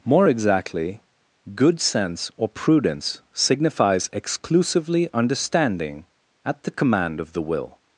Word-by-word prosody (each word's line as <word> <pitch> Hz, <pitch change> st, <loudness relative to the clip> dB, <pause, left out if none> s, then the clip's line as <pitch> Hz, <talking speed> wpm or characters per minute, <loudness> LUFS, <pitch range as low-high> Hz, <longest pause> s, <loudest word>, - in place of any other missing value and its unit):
More 150 Hz, +11 st, +5 dB
exactly, 100 Hz, -, 0 dB, 0.5 s
good 165 Hz, -, +4 dB
sense 90 Hz, -, 0 dB
or 110 Hz, -, -1 dB
prudence 135 Hz, -, +1 dB
signifies 130 Hz, -, +2 dB
exclusively 170 Hz, 0 st, 0 dB
understanding 95 Hz, -, -1 dB, 0.4 s
at -, -, -5 dB
the -, -, -5 dB
command 85 Hz, -2 st, 0 dB
of 80 Hz, -1 st, -8 dB
the 85 Hz, -, -4 dB
will. 80 Hz, +1 st, -5 dB
110 Hz, 115 wpm, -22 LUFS, -, 0.5 s, More